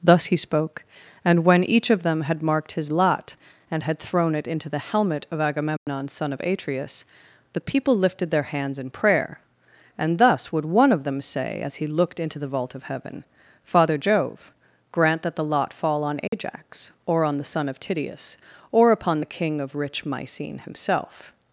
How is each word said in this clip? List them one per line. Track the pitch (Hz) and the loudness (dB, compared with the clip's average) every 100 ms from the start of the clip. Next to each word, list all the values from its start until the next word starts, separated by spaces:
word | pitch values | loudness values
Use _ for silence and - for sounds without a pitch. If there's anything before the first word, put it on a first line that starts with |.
Thus | 170 170 | 6 6
he | - 165 | 4 0
spoke, | - 156 156 - _ - - - | 0 -2 -2 -8 _ -20 -20 -4
and | 180 170 | 2 4
when | 165 180 | 6 6
each | 185 226 - | 6 2 4
of | 208 | 2
them | 170 156 | 2 -2
had | 147 160 | -2 -2
marked | 156 156 - | 2 0 -2
his | - 151 | -6 -2
lot, | 156 185 147 - - - _ _ | 2 4 2 -4 -20 -20 _ _
and | 160 | -4
had | 160 156 | -2 -6
thrown | - 180 165 | -2 0 2
it | 151 143 | 0 -4
into | 160 151 | -6 -4
the | 147 | -8
helmet | - 214 208 147 - | -2 0 0 -2 -6
of | 160 | -2
Agamemnon | 151 147 151 156 - 139 139 | -2 -2 -4 -4 -6 -6 -8
son | - 151 | -6 -6
of | 135 | -4
Atreus, | 180 190 - 131 147 - - _ _ _ _ | -4 -4 -4 -6 -8 -12 -16 _ _ _ _
the | 170 | -8
people | - 269 277 | -2 0 2
lifted | 220 185 - 170 | 4 2 0 -2
their | 156 | 0
hands | 139 147 139 139 | -2 -4 -4 -6
in | 131 | -10
prayer, | - 214 165 - - _ _ _ _ _ - | 0 4 4 0 -10 _ _ _ _ _ -4
and | 160 170 | -2 4
thus | 247 165 - | 4 4 -2
would | 160 | -4
one | 151 190 277 | 0 4 4
of | 175 | 4
them | 139 135 | 0 -4
say | - 139 120 104 | -4 -6 -6 -6
as | 123 | -8
he | - 151 | -6 -4
looked | 151 175 - | 0 0 -2
into | 160 147 | -8 -6
the | 139 | -4
vault | 135 127 | -4 -6
of | 131 | -10
heaven, | - 135 - - - _ _ _ | -8 -8 -8 -14 -16 _ _ _
"Father | _ 175 160 151 | _ 4 4 2
Jove, | 190 208 135 - - _ _ _ _ | 2 2 0 -6 -20 _ _ _ _
grant | - 160 160 | 2 2 2
that | 170 | -4
the | 160 | -4
lot | 151 151 - | 0 0 -2
fall | - 160 151 | -2 -2 0
on | 147 147 | -2 -4
Ajax, | - 208 - - _ - - _ | -6 -6 -8 -12 _ -16 -16 _
or | - 165 | -2 0
on | 156 143 | 2 -2
the | |
son | 143 160 143 | -4 -4 -4
of | 131 | -6
Tydeus, | - 170 139 - - - - - _ | -6 -6 -6 -10 -16 -16 -20 -20 _
or | 226 233 | 4 6
upon | 220 - 156 | 4 2 -2
the | |
king | 151 - 160 151 | -4 -4 -4 -2
of | 139 | -6
rich | 147 143 - | -6 -6 -6
Mycene | 151 131 135 - 147 139 | -6 -6 -8 -10 -10 -10
himself." | - - - 175 - - - _ _ | -12 -8 -2 -2 -4 -18 -20 _ _